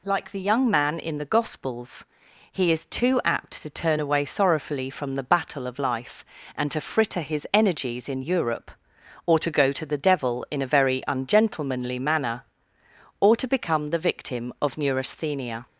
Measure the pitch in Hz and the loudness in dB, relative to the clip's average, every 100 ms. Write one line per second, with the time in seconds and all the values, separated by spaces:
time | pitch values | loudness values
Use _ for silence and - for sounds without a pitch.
0 | 196 196 - 196 190 233 254 160 147 165 | -2 -4 -2 -6 0 2 2 2 2 -2
1 | 165 151 147 220 226 - 135 120 120 - | -4 -6 2 0 0 -6 -6 -6 -10 -14
2 | - _ _ - - - 180 160 - - | -16 _ _ -20 -12 0 2 2 0 0
3 | 254 262 - 147 - - 151 - 170 156 | 2 2 2 0 -4 -8 -6 -2 2 2
4 | 147 143 143 - 190 156 - 139 131 - | 2 0 0 2 4 4 0 -6 -6 -6
5 | 139 135 127 175 - 143 127 120 135 117 | -4 -4 2 0 0 -6 -6 -2 -2 -2
6 | 113 - - - - - 147 156 - - | -6 -20 -20 -20 -14 -4 -2 -2 -2 0
7 | 214 185 139 151 - 214 220 156 123 120 | 0 -2 -2 -4 2 4 4 2 -4 -4
8 | 131 131 131 180 120 117 - - _ _ | -4 -6 -2 0 0 -4 -8 -20 _ _
9 | - - - 160 165 156 139 139 147 147 | -20 -8 2 4 4 2 2 2 -4 0
10 | 190 180 127 120 - 143 131 143 135 131 | 2 2 2 -2 -4 -4 2 4 4 0
11 | - 131 131 214 220 - 139 127 123 127 | -2 -4 4 4 4 -2 -4 -2 -2 -2
12 | 139 156 127 120 _ _ _ _ _ - | 0 0 -2 -6 _ _ _ _ _ -20
13 | - _ 202 226 247 262 - 156 151 165 | -20 _ 4 4 2 -2 0 0 0 0
14 | 165 - - 123 120 - 147 156 143 131 | -2 -2 -6 -6 -6 -2 -4 0 -2 0
15 | 131 - 151 143 123 113 127 | -4 -4 -4 -4 -6 -8 -10